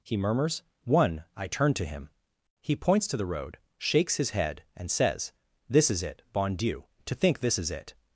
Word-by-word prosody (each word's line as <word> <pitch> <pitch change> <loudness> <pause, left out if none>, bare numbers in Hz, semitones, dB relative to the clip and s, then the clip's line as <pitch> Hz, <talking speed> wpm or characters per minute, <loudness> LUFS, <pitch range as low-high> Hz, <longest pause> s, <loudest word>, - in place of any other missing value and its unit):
he 115 0 -3
murmurs. 130 +11 0 0.2
One 80 -1 +3
I 100 -1 -5
turn 140 +7 +2
to 90 - -2
him 70 -1 -10 0.5
he 150 - -1
points 195 +7 +3
to 205 - -2
the 100 - -2
road, 90 -1 -7 0.2
shakes - - +3
his - - 0
head - - -2
and 90 -1 -10
says, - - +1 0.4
"This 150 0 +6
is 95 -4 0
it, 95 - -8
Bon 100 -1 0
Dieu, 115 +5 -3 0.2
to - - -3
think 185 -5 +3
this 120 -5 +2
is 85 - -1
it! - - -9
105 Hz, 200 wpm, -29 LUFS, 90-150 Hz, 0.5 s, This